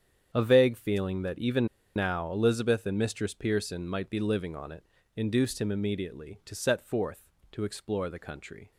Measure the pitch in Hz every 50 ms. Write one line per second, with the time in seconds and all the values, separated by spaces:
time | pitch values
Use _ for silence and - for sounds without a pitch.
0 | _ _ _ _ _ _ - 123 113 110 127 127 127 127 117 - - 107 101 98
1 | 95 92 95 95 95 92 87 - 113 120 123 131 120 110 _ _ _ _ _ 104
2 | 98 92 90 85 82 82 90 104 110 117 117 113 113 120 117 107 - 98 98 101
3 | 113 107 - - 107 98 - _ - 110 107 104 - - 90 87 87 87 92 95
4 | 95 - - 107 107 104 107 101 87 87 80 73 71 69 80 82 _ _ _ _
5 | _ _ _ 113 110 110 104 123 131 123 - - 113 104 101 101 101 104 101 95
6 | 95 85 - 67 78 73 98 - _ - 104 - - 131 120 - - - - 117
7 | 98 78 78 - - _ _ _ - _ - - 104 101 - - _ - 107 98
8 | 92 87 85 87 - - 76 73 - - - - 98 - _